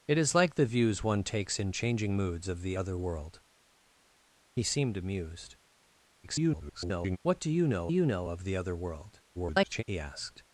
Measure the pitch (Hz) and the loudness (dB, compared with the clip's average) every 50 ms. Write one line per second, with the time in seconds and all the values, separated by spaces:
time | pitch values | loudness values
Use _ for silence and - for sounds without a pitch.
0 | _ - 147 160 156 139 - 170 180 170 - - 143 113 117 123 117 113 101 - | _ 2 2 2 2 4 6 4 4 4 4 2 2 4 6 4 4 4 4 2
1 | - 110 104 101 98 - - 107 98 - - - 101 95 90 - - 120 120 107 | 2 2 2 2 2 0 -2 -2 -2 -2 -2 -2 -2 -2 -2 -2 0 0 0 0
2 | 107 101 98 98 98 92 85 85 85 95 90 87 90 95 92 95 92 95 92 90 | 0 0 2 2 2 0 -2 -2 -4 -4 -4 -4 -4 -4 -2 -2 -2 -2 -4 -2
3 | 90 87 85 78 76 80 - - _ _ _ _ _ _ _ _ _ _ _ _ | -2 -4 -4 -4 -8 -12 -14 -20 _ _ _ _ _ _ _ _ _ _ _ _
4 | _ _ _ _ _ _ _ _ _ _ _ 127 107 - - 147 139 123 101 98 | _ _ _ _ _ _ _ _ _ _ _ -4 -2 0 0 0 0 0 0 -2
5 | 90 95 98 95 85 80 82 - - - - _ _ _ _ _ _ _ _ _ | -4 -4 -4 -4 -4 -6 -10 -14 -16 -20 -20 _ _ _ _ _ _ _ _ _
6 | _ _ _ _ - - - 151 160 165 151 - - 71 - - - 87 95 87 | _ _ _ _ -12 -4 -2 2 2 2 2 0 -4 -12 -10 -8 -4 -4 -2 -2
7 | 87 95 92 - _ 175 180 180 - 156 156 175 175 147 113 90 87 - 170 185 | 0 -2 -2 0 _ 0 0 0 0 0 2 2 4 4 2 2 0 2 2 2
8 | 180 143 104 90 90 82 87 90 92 98 95 92 90 92 90 85 87 87 80 78 | 4 4 2 0 -2 -4 -6 -4 -4 -2 -2 -2 -2 -2 -4 -4 -4 -6 -6 -8
9 | 76 - - - _ _ _ 87 90 85 78 - - - - - 113 - 98 82 | -12 -18 -20 -20 _ _ _ -4 -4 0 2 2 0 0 -2 -6 -4 -4 -4 -6
10 | 76 73 - - - - - - - _ | -6 -8 -10 -10 -12 -12 -14 -20 -20 _